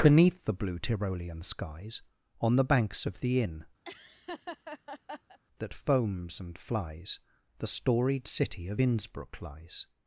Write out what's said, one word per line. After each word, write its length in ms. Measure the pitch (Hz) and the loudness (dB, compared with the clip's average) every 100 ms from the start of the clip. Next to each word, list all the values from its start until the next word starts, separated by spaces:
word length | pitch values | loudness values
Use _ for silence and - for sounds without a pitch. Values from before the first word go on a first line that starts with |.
Beneath 440 | 151 151 175 - | 10 8 6 4
the 80 | - | -6
blue 260 | 95 98 87 | -4 -4 -4
Tyrolean 640 | - 107 101 92 87 82 | -2 -2 -2 -4 -6 -2
skies 600 | 85 - 80 78 104 - - _ _ _ | -2 0 -6 -10 -8 -10 -10 _ _ _
On 160 | 117 | 2
the 80 | 123 | 2
banks 420 | 131 135 110 - | 4 2 4 0
of 140 | - - | -2 -2
the 240 | 123 127 | -2 0
Inn, 240 | 104 80 - _ - - - - - 339 - 320 320 294 - - - 294 _ - _ _ | 0 -6 -14 _ -18 -16 -18 -18 -12 -12 -10 -14 -14 -14 -14 -16 -14 -16 _ -20 _ _
that 120 | 110 | -10
foams 680 | - - 131 113 92 87 - | -6 0 0 0 -4 -4 -6
and 180 | 90 85 | -6 -12
flies, 640 | - 113 82 78 95 - _ _ _ _ | -4 -4 -4 -8 -8 -8 _ _ _ _
The 80 | 110 | -2
storied 580 | - - 117 131 135 - | 2 2 2 2 0 2
city 400 | - 139 - 85 | 2 2 -2 -6
of 160 | 104 | 0
Innsbruck 640 | 127 117 - 82 67 - | 2 2 0 -4 -12 -10
lies. 460 | 82 76 82 - - _ | -12 -12 -8 -8 -8 _